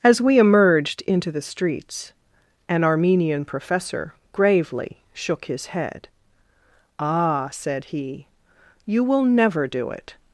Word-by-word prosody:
As 240 0 +7
we 260 +1 +5
emerged 200 -8 +5
into 180 -3 -1
the 150 -2 -6
streets 165 0 -6 0.6
an 170 -1 +1
Armenian 160 -2 +2
professor 170 +4 -5 0.2
gravely 180 -11 0
shook - - -5
his - - -7
head. - - -7 0.9
"Ah," 150 -2 -1
said 140 -2 -6
he, 140 -2 -9 0.6
"you 225 +3 +1
will 270 +1 +2
never 225 - +3
do 125 -1 -5
it." - - -13
170 Hz, 120 wpm, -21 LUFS, 145-205 Hz, 0.9 s, As